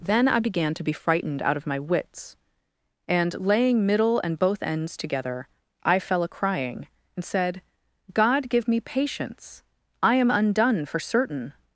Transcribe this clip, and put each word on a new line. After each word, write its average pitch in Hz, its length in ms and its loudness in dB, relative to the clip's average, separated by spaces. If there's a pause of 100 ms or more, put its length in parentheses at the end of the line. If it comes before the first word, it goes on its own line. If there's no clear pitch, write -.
Then 220 260 2
I 247 120 4
began 175 340 -2
to 160 100 -8
be 151 100 -2
frightened 160 500 -2
out 147 140 0
of 147 100 -8
my 139 100 -2
wits; - 580 -4 (720)
and 175 320 0
laying 220 460 2
middle 220 360 2
and 165 180 -2
both 196 240 2
ends 160 340 -4
together, 131 500 -6 (360)
I 180 160 4
fell 180 240 0
a 170 40 -2
crying, 143 600 -4 (280)
and 180 80 -6
said, 180 380 -2 (500)
God 247 380 2
give 240 180 2
me 233 120 2
patience! - 840 -6 (400)
I 220 140 4
am 247 160 4
undone 214 560 2
for - 100 -6
certain! 156 560 -2 (220)